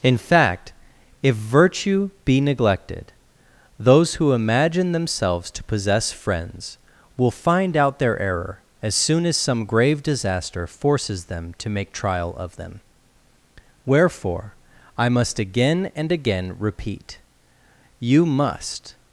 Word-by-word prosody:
In 125 -1 +5
fact, 115 - +2 0.5
if 135 -2 +3
virtue 180 - +2 0.2
be 135 -1 +4
neglected, 125 -9 -1 0.7
those 145 +8 +6
who 150 -5 +2
imagine 155 +11 +1
themselves 90 - -2
to 85 +1 -11
possess 105 +1 -1
friends 85 -5 -7 0.4
will 125 -1 +2
find 175 +6 0
out 140 -2 +2
their 125 -6 0
error 95 0 -5 0.2
as 105 -2 -2
soon 165 +2 +3
as 165 -3 +1
some 120 -6 0
grave 125 +8 +2
disaster 95 - -4
forces 110 -9 -2
them 85 -2 -10
to 115 - -8
make 100 -2 -5
trial 90 -3 -4
of 90 -1 -11
them. - - -15 1.1
Wherefore, 105 - +1 0.4
I 120 +1 +2
must 120 -2 0
again 125 - 0
and 155 +3 -2
again 100 - -2
repeat, 105 -1 -8 0.8
you 140 +8 +4
must 145 -3 -3
120 Hz, 125 wpm, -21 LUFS, 100-150 Hz, 1.1 s, those